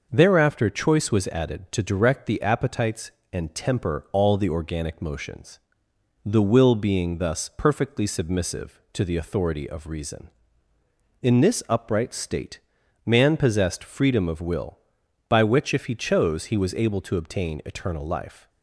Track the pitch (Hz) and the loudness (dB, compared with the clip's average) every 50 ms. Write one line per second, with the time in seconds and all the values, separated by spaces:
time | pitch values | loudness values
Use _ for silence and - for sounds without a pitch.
0 | _ _ - 117 165 202 196 165 151 147 - - 117 101 - - - 160 156 156 | _ _ 4 6 6 6 6 4 4 2 2 0 0 0 0 0 0 2 2 2
1 | - - 120 101 92 - - 82 80 - - - 95 _ - - 92 - 101 92 | 2 0 0 0 0 -2 -4 -6 -6 -6 -8 -12 -10 _ -6 -6 -2 -2 0 2
2 | 110 123 139 - - - 110 - - 98 117 - - 127 - - 120 113 110 - | 2 2 2 0 -2 -4 -4 -2 0 -2 0 0 -2 -6 -2 -2 -4 -4 -4 -8
3 | - - _ _ _ _ - 90 82 78 _ - - - 127 117 - 87 76 69 | -14 -18 _ _ _ _ -6 -6 -6 -6 _ -6 -4 -2 -2 -2 -2 -4 -4 -4
4 | - _ - 98 101 104 104 95 104 87 76 85 82 - 90 82 82 80 - - | -6 _ 0 2 4 4 4 2 0 0 -2 -2 -4 -4 -4 -4 -4 -6 -6 -6
5 | 90 78 71 67 - - 50 - - - - _ _ _ _ _ _ _ _ _ | -8 -8 -8 -8 -10 -12 -14 -16 -18 -20 -20 _ _ _ _ _ _ _ _ _
6 | _ _ _ _ _ 107 104 110 104 98 113 131 131 127 120 107 101 104 98 92 | _ _ _ _ _ 0 2 2 4 6 6 6 6 6 4 2 0 0 0 0
7 | 87 87 85 82 90 82 78 - - - _ - - 151 139 - 143 - _ - | 0 -2 -2 -4 -4 -4 -4 -6 -8 -10 _ -2 0 0 0 0 -6 -6 _ -4
8 | 104 101 - - 87 80 92 90 87 - - - - - _ _ _ _ _ - | -4 -4 -4 -6 -4 -2 -4 -4 -4 -4 -8 -10 -12 -12 _ _ _ _ _ -4
9 | 107 85 87 82 80 - - 104 90 85 80 73 69 - - 78 - 78 80 78 | -2 -2 -2 -4 -4 -4 -4 -2 -2 -2 -2 -4 -8 -10 -10 -12 -10 -10 -10 -10
10 | 71 - - - - 85 _ _ _ _ _ _ _ _ _ _ _ _ _ _ | -10 -10 -12 -14 -18 -20 _ _ _ _ _ _ _ _ _ _ _ _ _ _
11 | _ _ _ _ - 127 120 120 143 208 247 - - - 113 113 - - 110 104 | _ _ _ _ 2 4 4 6 6 4 2 0 -2 -2 -2 -2 -2 -2 -2 -2
12 | 117 - - - - - - 71 62 - - - _ _ _ _ _ _ _ _ | -2 -2 -6 -12 -8 -6 -6 -6 -6 -10 -16 -20 _ _ _ _ _ _ _ _
13 | _ 110 117 120 131 147 160 151 147 123 104 107 95 87 - - - - - - | _ 2 4 6 6 4 4 4 2 2 4 4 2 0 0 -6 -14 -18 -4 0
14 | 139 139 127 110 90 85 80 78 87 85 87 73 53 - - _ _ _ _ _ | 0 2 2 2 0 0 -4 -4 -4 -4 -4 -4 -6 -10 -14 _ _ _ _ _
15 | _ _ _ _ _ _ 117 113 110 104 117 147 - - - 135 - - 120 - | _ _ _ _ _ _ 4 4 4 4 2 2 2 0 -4 -4 -4 -6 -8 -8
16 | - - 196 190 123 85 78 80 - - 113 104 95 92 - - 113 110 101 95 | -2 0 2 2 2 0 0 -4 -4 -4 -2 0 0 -2 -2 -2 -2 0 -2 -4
17 | - - - 90 80 - - - 90 80 78 73 - - - - - 98 85 76 | -4 -2 -4 -4 -4 -4 -6 -6 -4 -4 -6 -8 -10 -12 -14 -8 -6 -6 -6 -6
18 | 71 80 87 73 - 85 - - _ _ _ _ | -4 -6 -6 -6 -6 -12 -18 -20 _ _ _ _